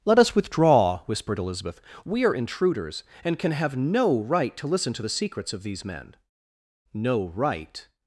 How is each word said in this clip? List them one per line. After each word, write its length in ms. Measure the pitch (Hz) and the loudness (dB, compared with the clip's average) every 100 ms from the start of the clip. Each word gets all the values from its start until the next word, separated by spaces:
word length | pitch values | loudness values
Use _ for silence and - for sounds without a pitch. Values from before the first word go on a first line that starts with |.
"Let 140 | - 233 | 6 6
us 160 | 226 | 6
withdraw," 680 | 208 - - 160 131 90 90 - | 4 0 2 6 8 6 0 -6
whispered 320 | 107 - 104 | -6 -4 -4
Elizabeth; 420 | 92 92 90 - - - - | -4 -6 -8 -12 -20 -16 -6
"we 180 | 233 | 0
are 100 | 240 | 2
intruders, 720 | 143 117 - 180 135 80 - - - | 2 -4 0 0 0 -6 -10 -16 -8
and 160 | 170 165 | -4 -2
can 140 | 175 | -2
have 240 | 151 156 131 | 0 -2 0
no 460 | 139 226 233 120 | 0 2 2 0
right 340 | 107 175 127 - | 0 0 -2 -6
to 120 | 147 | -4
listen 260 | 185 - | -2 -2
to 100 | 117 | -6
the 80 | 110 | -6
secrets 440 | - 208 - - | -4 -4 -6 -10
of 100 | 101 | -10
these 200 | 104 95 | -8 -8
men." 320 | 98 78 60 _ _ _ _ _ _ _ _ | -8 -12 -14 _ _ _ _ _ _ _ _
"No 360 | 107 120 120 92 | -6 -2 -2 -4
right!" 580 | 87 143 87 80 - - _ | -4 -4 -4 -10 -18 -20 _